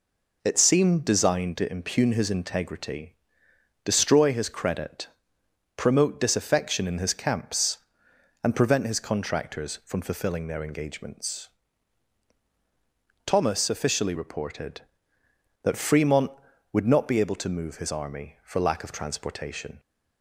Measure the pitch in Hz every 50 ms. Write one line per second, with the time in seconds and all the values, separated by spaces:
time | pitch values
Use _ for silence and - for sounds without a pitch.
0 | _ _ _ _ _ _ _ _ _ 107 - - - - 165 180 190 180 175 165
1 | 143 - 107 95 - 92 90 90 90 90 85 - 95 - 92 90 87 - - -
2 | 123 120 113 117 107 104 101 90 87 - - 92 87 - 80 - - - 71 73
3 | 78 82 _ _ _ _ _ _ _ _ _ _ _ _ _ _ _ - - -
4 | - - 143 147 151 143 131 117 110 - - - - 92 82 - 78 - - -
5 | - - _ _ _ _ _ _ _ _ _ _ _ _ _ - - 123 127 143
6 | 147 143 - - 123 117 - - - - 156 151 - - - - 95 90 87 87
7 | 92 92 - - - 147 120 90 - - - - - - - - _ _ _ _
8 | _ _ _ _ _ _ _ _ - 120 110 - 123 113 139 135 98 113 110 -
9 | - - 110 104 95 - 90 82 - - - 78 76 73 - - _ - - 95
10 | - - 90 - - 98 85 82 82 80 80 76 78 76 76 - 76 78 - -
11 | - - - _ - - - - - _ _ _ _ _ _ _ _ _ _ _
12 | _ _ _ _ _ _ _ _ _ _ _ _ _ _ _ _ _ _ _ _
13 | _ _ _ _ _ - - 202 170 110 98 - - - 110 - - 135 - -
14 | 107 95 87 82 - - - 78 76 73 - - 78 - - - - _ _ _
15 | _ _ _ _ _ _ _ _ _ _ _ _ - 98 - - - - 147 151
16 | 156 143 139 139 135 - - _ _ _ _ _ _ _ - 107 95 113 143 147
17 | - - 131 110 104 90 98 - - 95 90 85 82 80 73 - 85 80 80 76
18 | 73 71 71 71 71 73 - _ _ - - 92 90 82 78 - - - - -
19 | 76 76 73 - - 71 - - 76 71 71 - - - - - _ _ _ _
20 | _ _ _ _